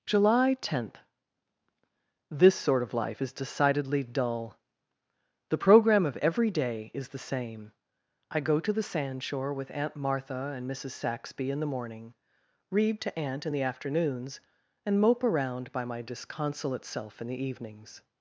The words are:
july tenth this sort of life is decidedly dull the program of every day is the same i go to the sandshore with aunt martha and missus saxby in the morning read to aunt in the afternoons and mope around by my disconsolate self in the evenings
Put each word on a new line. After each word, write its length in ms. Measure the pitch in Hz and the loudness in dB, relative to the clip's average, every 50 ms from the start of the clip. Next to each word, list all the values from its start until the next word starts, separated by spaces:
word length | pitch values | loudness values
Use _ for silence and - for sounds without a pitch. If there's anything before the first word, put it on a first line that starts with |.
| _ | _
july 480 | - - 202 202 208 226 247 254 269 262 - | 2 2 4 4 6 4 4 4 2 0 -2
tenth 380 | - - - 127 117 98 - - _ _ _ _ _ _ _ _ _ _ _ _ _ _ _ _ _ _ _ _ _ _ _ _ _ _ | -4 -4 -4 -4 -4 -6 -12 -18 _ _ _ _ _ _ _ _ _ _ _ _ _ _ _ _ _ _ _ _ _ _ _ _ _ _
this 260 | 160 139 175 190 - | 2 8 8 8 8
sort 260 | - - 151 135 127 | 6 0 2 2 2
of 120 | 120 110 - | 0 0 -2
life 280 | 120 113 113 107 - | -2 -2 -2 -2 -4
is 140 | 139 127 - | -6 -6 -4
decidedly 680 | - 139 - - - 143 139 139 147 139 135 143 143 | -8 -8 -8 0 2 4 4 4 2 0 0 -2 -2
dull 560 | 135 117 120 139 127 120 117 117 117 110 - _ _ _ _ _ _ _ _ _ _ _ _ _ _ _ _ _ _ _ | -2 -2 -2 -2 -2 -2 -2 -4 -6 -10 -14 _ _ _ _ _ _ _ _ _ _ _ _ _ _ _ _ _ _ _
the 80 | 160 | -2
program 500 | 151 - 190 208 233 214 220 214 202 180 | 2 8 10 10 10 10 8 4 4 4
of 100 | 147 120 - | 2 -2 0
every 340 | - 165 165 240 233 220 | 0 0 2 2 0 2
day 400 | 170 170 131 123 117 110 110 110 - | 2 0 -2 0 -2 -6 -8 -8 -8
is 140 | 139 131 - | -8 -8 -8
the 100 | - - | -10 -12
same 540 | - - 143 131 123 117 113 110 107 110 _ _ _ _ _ _ _ _ _ _ _ _ | -6 -4 -4 -4 -4 -6 -8 -12 -14 -16 _ _ _ _ _ _ _ _ _ _ _ _
i 100 | - 156 | -4 -2
go 200 | 143 160 151 156 | 0 2 0 2
to 120 | 156 208 | 2 0
the 100 | 202 220 | -2 -2
sandshore 720 | 208 - - 160 139 135 131 131 - - 147 135 131 139 143 | -4 -2 -4 -4 -4 -2 -4 -6 -6 -6 -4 -4 -2 -4 -4
with 180 | 135 135 - | -4 -6 -6
aunt 240 | - 143 147 147 - | -4 -4 -4 -4 -4
martha 560 | 147 139 135 135 135 127 - 131 127 135 143 143 | -4 -2 -2 -2 -2 -4 -6 -6 -6 -6 -6 -6
and 140 | 127 123 127 | -6 -6 -6
missus 260 | 135 - - 131 - | -6 -6 -8 -10 -8
saxby 560 | - - 127 117 117 - - - - 135 131 | -4 -2 -2 -2 -4 -10 -14 -8 -6 -4 -4
in 100 | 139 147 | -2 -2
the 60 | 156 | -4
morning 480 | 147 139 127 120 117 113 110 113 117 - _ _ _ _ _ _ _ _ _ _ _ | -4 -4 -4 -6 -8 -10 -14 -14 -18 -20 _ _ _ _ _ _ _ _ _ _ _
read 300 | 185 208 214 214 220 208 | 0 0 2 2 -2 -2
to 160 | - 208 - 165 | -6 -6 -4 -2
aunt 260 | 151 135 131 147 - | -4 -4 -4 -4 -4
in 80 | 165 147 | -4 -2
the 100 | 143 135 | 0 -2
afternoons 760 | 131 123 - - 139 143 165 170 147 131 123 123 135 - - _ _ _ _ _ _ _ _ _ | -2 -4 -4 -6 -2 0 0 0 0 -2 -4 -8 -10 -12 -14 _ _ _ _ _ _ _ _ _
and 160 | 208 202 202 | 0 2 4
mope 220 | 208 226 240 240 - | 4 4 4 2 0
around 500 | 240 175 147 135 131 123 127 127 123 - | 0 0 0 0 -2 -4 -6 -8 -6 -6
by 100 | 131 123 | -6 -4
my 200 | 123 120 120 117 | -4 -6 -8 -8
disconsolate 840 | 113 123 - - _ - - 151 147 143 - - 139 131 113 - | -10 -10 -12 -12 _ -6 -4 -4 -4 -4 -4 -4 -4 -4 -4 -8
self 360 | - - 131 107 104 - - | -8 -8 -8 -8 -8 -10 -10
in 60 | 117 | -8
the 160 | 117 127 123 135 | -8 -6 -4 -4
evenings 600 | 135 123 - 123 110 107 107 107 - - - _ _ _ _ | -6 -6 -8 -10 -14 -12 -16 -20 -20 -20 -20 _ _ _ _